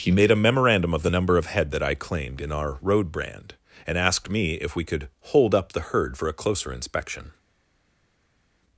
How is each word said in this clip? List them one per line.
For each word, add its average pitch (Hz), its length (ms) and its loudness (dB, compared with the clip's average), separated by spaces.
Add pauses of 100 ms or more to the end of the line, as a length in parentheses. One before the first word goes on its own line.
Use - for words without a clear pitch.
He - 80 0
made 101 220 6
a 110 40 8
memorandum 107 600 4
of 80 80 -2
the 87 80 2
number 90 280 2
of 82 100 2
head 78 260 -2
that 73 100 -2
I 73 120 -2
claimed 69 460 -6
in 76 120 -6
our 73 280 -6
road 95 300 2
brand, 58 440 -10 (300)
and 85 140 -2
asked 90 320 0
me 95 220 0
if - 240 -6
we 85 80 -2
could 76 240 -6 (140)
hold 113 340 4
up - 160 0
the - 180 -6
herd 73 260 -2
for 80 140 -4
a 78 60 -4
closer - 360 -4
inspection. - 640 -10 (1500)